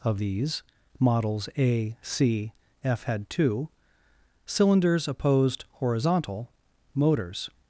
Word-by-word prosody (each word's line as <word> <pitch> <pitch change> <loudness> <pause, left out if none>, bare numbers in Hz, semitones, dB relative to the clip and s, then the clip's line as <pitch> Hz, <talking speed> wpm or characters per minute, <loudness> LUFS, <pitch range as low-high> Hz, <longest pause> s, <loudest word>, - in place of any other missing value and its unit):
Of 110 -3 -1
these, 105 +9 -2 0.4
Models 110 -5 +2
"A," 115 -4 +1
"C," 115 -5 0 0.3
"F" 125 -5 -1
had 105 -3 -4
two 140 -3 0 0.8
cylinders 180 -6 +4
opposed 135 -1 +2
horizontal 125 - -1 0.4
motors. 140 - 0
125 Hz, 95 wpm, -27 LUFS, 110-145 Hz, 0.8 s, cylinders